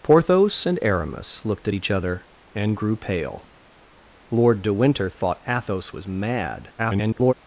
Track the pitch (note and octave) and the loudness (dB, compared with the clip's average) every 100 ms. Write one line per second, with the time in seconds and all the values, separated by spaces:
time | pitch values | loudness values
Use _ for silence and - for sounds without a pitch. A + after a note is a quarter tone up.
0 | - D#3 D#3 F#3 G#3 - E3+ F3+ G#2+ F#2 | 6 6 6 4 4 2 -2 0 2 0
1 | D2+ B1+ - - A2 G2+ - G2 - G2 | -2 -8 -12 -8 -4 -4 -2 -4 -2 -2
2 | F2+ F2+ - _ _ G#2 G#2 G#2 G#2+ A2 | -2 -6 -10 _ _ -4 -2 -2 -2 -4
3 | - F2+ C2+ - - - - _ - - | -4 -4 -4 -10 -18 -20 -20 _ -20 -20
4 | - - - A#2 A#2+ G#2+ G2+ G2+ C3 C#3+ | -20 -20 -4 2 4 4 0 2 2 2
5 | F#2+ - F#2 - - B2 - F#2+ - - | -2 -2 -4 -4 -4 -4 -4 -6 -6 -12
6 | G2 F#2+ G#2 B2 E2 G#1 - - A2+ G2 | -8 -6 -4 -4 -6 -8 -14 -6 -2 0
7 | G#2+ - B2+ - | -2 2 2 2